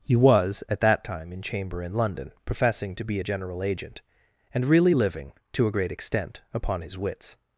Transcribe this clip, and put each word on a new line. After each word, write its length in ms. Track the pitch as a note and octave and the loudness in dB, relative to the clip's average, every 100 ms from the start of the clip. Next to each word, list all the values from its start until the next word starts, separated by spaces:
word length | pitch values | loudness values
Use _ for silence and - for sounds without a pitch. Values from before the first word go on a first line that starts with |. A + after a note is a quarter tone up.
He 120 | - | 2
was, 480 | A#2+ C3 G#2+ F#2 G2+ - | 6 8 6 2 -4 -6
at 140 | G2+ | 2
that 220 | A2 G#2+ | 4 2
time, 280 | - F2 E2 | -2 -10 -10
in 100 | F2+ | -10
chamber 400 | - G2+ F#2+ F2+ | -8 -6 -6 -6
in 120 | F2 | -4
London, 380 | G#2+ A2 D2+ C2 _ | -2 -2 -4 -10 _
professing 500 | - - B2 - G2+ | -8 0 0 0 -8
to 100 | F#2 | -8
be 140 | G#2+ G2+ | -4 -4
a 60 | |
general 400 | F#2 G2 F#2 F2+ | -2 -4 -6 -4
agent, 400 | G2 F#2 - - _ _ _ _ _ | -4 -4 -6 -16 _ _ _ _ _
and 100 | C3 | -4
really 300 | B2+ D#3+ F3+ | 4 6 6
living, 400 | D3+ G2+ D#2+ C2+ _ _ | 4 2 0 -12 _ _
to 140 | - A2 | 0 2
a 60 | |
great 220 | G2+ F2+ | 2 -2
extent, 500 | F2+ - A2+ F2 - _ | -4 -4 -4 -4 -14 _
upon 300 | A2+ - F#2 | -4 -2 -4
his 160 | D#2 F#2 | -6 -6
wits. 380 | F#2+ - - - _ | -6 -6 -14 -16 _